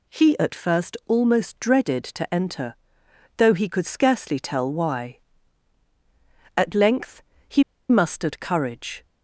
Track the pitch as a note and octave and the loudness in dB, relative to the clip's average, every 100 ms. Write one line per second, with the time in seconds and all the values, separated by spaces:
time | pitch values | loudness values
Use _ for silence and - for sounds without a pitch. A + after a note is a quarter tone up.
0 | _ - D#4 - E3 - F3 E3+ F3 - | _ 2 4 4 -2 -2 0 0 -2 -12
1 | - A#3 A#3+ A#3 - - A#3 C4 - B2+ | -2 2 4 2 0 -8 2 2 2 -4
2 | - - - F3 F#3 - B2 - _ _ | -6 -10 -4 -2 -4 -6 -8 -10 _ _
3 | _ _ _ - A3+ F3+ G3+ F#3+ E3+ - | _ _ _ 2 2 4 0 -2 -6 0
4 | C4 B3 - C#3 - C#3 B2+ D#3 E3 B2+ | 0 0 -4 -6 -4 -4 -2 -2 -4 -4
5 | A#2+ - _ _ _ _ _ _ _ _ | -8 -16 _ _ _ _ _ _ _ _
6 | _ _ _ _ _ - F3+ G#3 G#3 B3+ | _ _ _ _ _ -4 -2 2 2 2
7 | - - _ _ _ - C#4 _ - A#3 | -6 -18 _ _ _ 0 0 _ 2 2
8 | E3 - D#3+ - - E3+ C3 A#2 - - | 2 -2 -6 -6 -4 -2 -2 -6 -14 -16
9 | _ _ | _ _